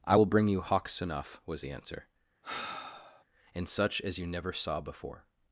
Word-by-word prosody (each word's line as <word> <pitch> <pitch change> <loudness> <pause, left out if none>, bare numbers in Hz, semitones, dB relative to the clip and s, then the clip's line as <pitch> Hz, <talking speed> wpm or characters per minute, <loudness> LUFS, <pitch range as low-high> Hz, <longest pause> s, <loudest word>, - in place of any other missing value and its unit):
"I 100 - +6
will 105 +1 +10
bring 105 +2 +5
you 95 -2 +2
hawks 95 +1 +2
enough," 80 -5 -6
was - - -6
the 70 - -7
answer, 70 - -9 1.5
"and 90 0 -5
such 100 0 +3
as 95 -2 -3
you 90 - -6
never 85 +1 -5
saw - - +2
before." - - -12
95 Hz, 175 wpm, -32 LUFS, 85-100 Hz, 1.5 s, will